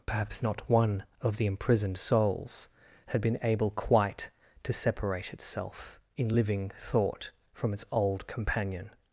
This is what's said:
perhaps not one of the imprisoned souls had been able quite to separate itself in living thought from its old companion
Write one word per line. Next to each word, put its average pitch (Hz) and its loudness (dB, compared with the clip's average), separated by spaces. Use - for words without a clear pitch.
perhaps - -2
not - -4
one 113 4
of 104 0
the 113 0
imprisoned 101 2
souls - 0
had 113 -2
been 113 0
able 110 2
quite - 2
to 127 -2
separate 98 0
itself - -6
in 117 0
living 101 0
thought - -2
from 107 -2
its 104 -4
old 101 0
companion 98 -4